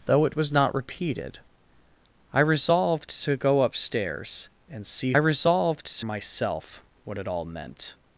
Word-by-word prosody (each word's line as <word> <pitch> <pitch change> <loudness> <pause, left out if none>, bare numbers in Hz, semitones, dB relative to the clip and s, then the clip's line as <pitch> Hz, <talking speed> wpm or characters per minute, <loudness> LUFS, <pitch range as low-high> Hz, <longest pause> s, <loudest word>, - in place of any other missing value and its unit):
Though 145 +3 +4
it - - -3
was 155 -1 0
not 140 -1 +3
repeated, 135 +3 -6 0.9
I 135 - +2
resolved 160 +1 +2
to 145 - 0
go 140 +1 +2
upstairs - - -1 0.2
and 105 -2 -12
see 130 +5 +3
resolved 160 +1 +2
myself 105 -2 -3 0.2
what - - -10
it - - -8
all 85 -2 -5
meant. 85 0 -10
145 Hz, 130 wpm, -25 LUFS, 130-155 Hz, 0.9 s, Though